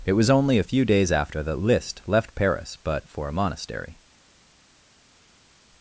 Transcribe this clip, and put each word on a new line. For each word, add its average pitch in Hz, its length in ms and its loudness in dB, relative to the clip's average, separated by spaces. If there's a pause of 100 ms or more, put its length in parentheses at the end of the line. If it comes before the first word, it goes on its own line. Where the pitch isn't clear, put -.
It 92 100 0
was 110 160 4
only 135 280 4
a 95 60 2
few 127 240 0
days 98 260 4
after 76 320 -2
that 76 160 -4
Liszt 101 480 0
left 107 260 0
Paris 90 500 -2
but 78 260 -4
for 73 200 -8
a 73 40 -6
monastery. 73 680 -6 (1800)